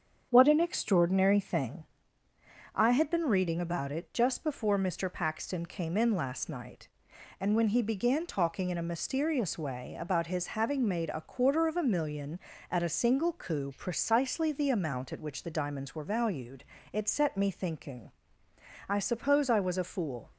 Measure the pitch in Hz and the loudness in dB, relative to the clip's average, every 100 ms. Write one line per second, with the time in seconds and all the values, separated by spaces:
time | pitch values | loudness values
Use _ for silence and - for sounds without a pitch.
0 | _ _ _ 247 262 302 339 - - 185 | _ _ _ 8 8 6 2 -2 2 4
1 | 175 190 190 202 - 165 123 156 - _ | 4 4 4 2 2 -2 -2 -8 -16 _
2 | _ _ _ _ - - - - 226 247 | _ _ _ _ -20 -20 -10 0 2 4
3 | 302 339 320 190 175 165 170 175 139 151 | 2 2 2 2 2 0 -2 -2 -2 -6
4 | - - 247 - 311 - 214 202 190 - | -6 0 0 2 -4 -2 0 2 0 -2
5 | 185 - 160 - - 165 170 - 165 185 | -6 -2 -4 -4 -6 -6 -6 -6 -2 0
6 | 233 196 131 127 - 135 - - - _ | 2 0 -2 -6 -8 -8 -10 -16 -20 _
7 | _ - - - 202 214 226 233 214 202 | _ -20 -20 -4 0 2 4 2 0 0
8 | 240 285 349 - 170 - 180 175 170 170 | 2 0 -2 0 0 0 -2 -2 -2 -4
9 | - 262 311 294 190 - 147 127 135 - | -4 -2 0 0 -2 -4 -6 -6 -8 -8
10 | 170 175 160 180 - 214 233 285 226 175 | -2 -2 0 -4 -4 -2 -2 0 0 0
11 | 160 156 - - 254 294 320 320 285 180 | -2 -4 -8 2 2 4 0 0 0 0
12 | 156 147 143 170 - - - 180 233 - | 0 -4 -6 -8 -10 -20 -4 -2 0 0
13 | 233 269 330 330 - 147 139 - - - | 2 2 0 -2 -4 -2 -2 -6 -6 -4
14 | - 226 262 - 320 294 285 226 165 127 | 2 2 2 0 -2 0 0 0 0 -2
15 | 127 139 151 - 170 156 143 143 135 160 | -4 -6 -6 -6 -4 -2 -2 -4 -6 -8
16 | 151 226 233 156 120 131 - - - 208 | -4 -2 0 -2 -8 -12 -18 -20 -6 -4
17 | 208 - 294 196 196 - 175 160 - 123 | -2 0 0 2 0 0 -4 -4 -8 -10
18 | 95 _ _ _ _ _ - - - 202 | -14 _ _ _ _ _ -20 -18 -4 -2
19 | - 233 285 294 254 220 185 180 180 - | 0 -2 2 2 4 2 2 -2 -4 -4
20 | 156 123 - | -4 -4 -8